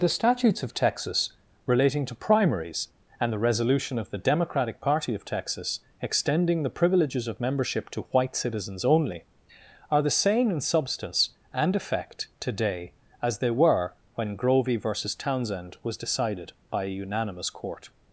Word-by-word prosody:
The 175 - +5
statutes 230 - +3
of 125 - -5
Texas - - +1 0.3
relating 135 +3 +3
to 125 - -8
primaries 125 - +2 0.3
and 120 - +1
the 110 +1 -1
resolution 120 +2 +2
of 105 - -7
the - - -5
Democratic 135 - 0
party 145 -3 +1
of 100 - -7
Texas - - -3 0.2
extending 170 +1 +2
the 135 - -3
privileges 160 -9 +2
of 115 - -6
membership 130 +1 -1
to - - -6
white 130 0 +2
citizens 100 -6 -3
only 145 - +3 0.7
are 150 0 +5
the 150 - +1
same 220 +9 +4
in 175 -6 -1
substance 150 0 +1 0.2
and - - +2
effect - - -4
today 90 -1 -3 0.3
as 120 -3 -1
they 125 - +1
were 120 - +3 0.2
when 105 -3 -4
Grovey 125 +1 +2
versus 105 -1 -2
Townsend 105 -10 -4
was 115 -2 -4
decided 105 -6 -2 0.2
by - - -2
a 95 0 -5
unanimous 100 -2 -3
Court. - - -10
125 Hz, 150 wpm, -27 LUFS, 105-150 Hz, 0.7 s, The